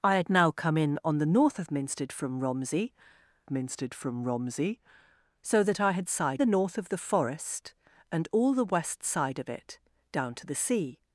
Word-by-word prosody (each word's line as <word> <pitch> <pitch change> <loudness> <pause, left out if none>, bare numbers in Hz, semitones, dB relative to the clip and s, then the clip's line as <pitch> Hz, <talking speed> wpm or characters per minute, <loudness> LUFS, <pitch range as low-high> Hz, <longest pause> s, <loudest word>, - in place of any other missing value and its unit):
I 195 -1 +6
had 185 0 +1
now 175 -3 +8
come 160 0 0
in 150 -2 +2
on 155 -2 +2
the 150 - +2
north 260 - +5
of 175 - -6
Minstead 140 -1 -3
from 130 -3 -5
Romsey 130 - -2 0.6
Minstead 130 -1 -4
from 120 -3 -6
Romsey, 125 - -2 0.6
so 220 -2 +4
that 205 0 +1
I 200 -1 +5
had 185 -1 -3
side 280 - 0
the 280 - +4
north 195 -2 +2
of 180 - -9
the 195 - -2
Forest 160 - -2 0.4
and 165 -1 -1
all 250 +5 +4
the 255 -2 +2
west 175 -5 -1
side 135 -1 0
of - - -7
it, - - -10 0.3
down 125 -2 -2
to 175 - -13
the 145 - -5
sea. 185 - 0
160 Hz, 195 wpm, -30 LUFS, 135-195 Hz, 0.6 s, now